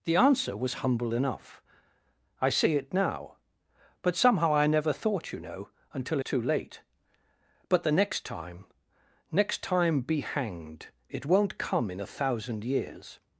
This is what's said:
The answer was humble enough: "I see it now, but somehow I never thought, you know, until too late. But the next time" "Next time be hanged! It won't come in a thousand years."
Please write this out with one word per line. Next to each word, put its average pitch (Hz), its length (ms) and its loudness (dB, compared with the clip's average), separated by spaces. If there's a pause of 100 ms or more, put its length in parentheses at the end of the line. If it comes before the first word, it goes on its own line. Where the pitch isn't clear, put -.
The 165 120 0
answer 214 420 4
was 120 180 -2
humble 120 380 0
enough: 123 480 -2 (800)
"I 135 80 2
see 160 260 2
it 135 180 -2
now, 117 440 -2 (640)
but 180 140 0
somehow 170 380 4
I 147 120 4
never 151 280 2
thought, - 380 -2
you 87 80 -8
know, 85 300 -10 (240)
until 139 260 -2
too 131 200 -2
late. 131 420 -4 (840)
But 175 160 2
the 156 80 2
next 190 320 2
time" 90 420 -10 (680)
"Next 202 300 0
time 170 380 2
be 147 220 -2
hanged! 85 680 -6 (220)
It 127 160 -8
won't 196 320 2
come 135 320 0
in 92 100 -8
a 98 60 -4
thousand 117 580 -4
years." 110 560 -4 (200)